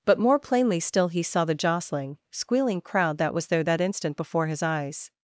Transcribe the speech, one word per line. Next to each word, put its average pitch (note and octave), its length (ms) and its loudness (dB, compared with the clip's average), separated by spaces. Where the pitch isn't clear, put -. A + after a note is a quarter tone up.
But - 140 4
more B3+ 200 4
plainly B3 400 2
still F3+ 300 0
he E3+ 140 -2
saw E3+ 220 0
the D#3+ 100 0
jostling, D3 600 -4
squealing A#3+ 500 -2
crowd E3 380 0
that D#3 140 0
was E3 140 -4
there E3 160 0
that E3 180 0
instant F3+ 360 -2
before D#3+ 300 -2
his D#3 160 -4
eyes. D3+ 480 -4